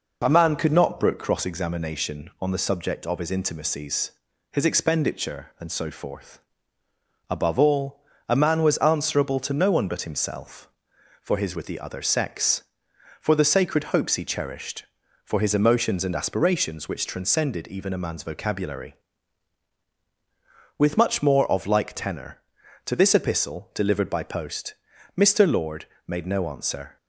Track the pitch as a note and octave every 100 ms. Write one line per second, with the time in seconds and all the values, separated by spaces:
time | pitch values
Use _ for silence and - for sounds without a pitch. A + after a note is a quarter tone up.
0 | _ _ B2+ E3 E3 D3 D3+ D#3 F3 -
1 | G2+ - - F#2 F#2+ E2 E2+ E2+ D#2+ D#2
2 | - D2 D#2 _ F#2 F#2 - F#2 F#2 -
3 | E2 F2 F2 F#2+ F#2 D#2 D2 D2+ D2 -
4 | - _ _ _ _ - D3+ - - E3
5 | B2+ - - C#2+ C#2 _ E2+ - D#2+ -
6 | C#2+ C#2 - - _ _ _ _ _ _
7 | _ _ _ E2 E2 E2 D3 C#3+ C#3 -
8 | _ _ - B2+ D3+ D#3+ D#3 - D3+ D#3
9 | C#3+ D3 C#3 C3+ - C#3+ F#3+ E3+ F#2+ F2
10 | E2 D2 - D2 C#2 - - _ _ _
11 | _ _ - G2 G2 F2 D#2 E2+ C#2+ C#2
12 | - - G#2+ - - - _ _ _ _
13 | - - - D3+ C#3+ F#3+ F#3 D#3 - F3
14 | A2 - F2 - C#2 C#2 - - - _
15 | _ _ _ G2+ G#2 G2+ A2 A#2+ - F#2
16 | F#2 D#2 - G#2 E3+ F#3 - D#2+ - F#2+
17 | - - F#2 - D3 F#2 - F#2+ F#2+ F#2
18 | E2+ E2 - D#2 G#2+ G2 E2 C2+ C2 _
19 | _ _ _ _ _ _ _ _ _ _
20 | _ _ _ _ _ - _ _ D3 -
21 | A3+ - D3 C#3 - F#2 G2 G#2+ - -
22 | G2+ D#2+ C2 - _ _ - - - B2
23 | G3 F3+ - - - D#2+ - - G2+ G2
24 | F#2+ E2 D#2+ F2 D#2 - - - _ _
25 | - - G3+ - F#3+ G2+ D#2+ D#2+ - _
26 | - F2+ E2+ G2 E2+ C#2+ - C#2 C#2+ _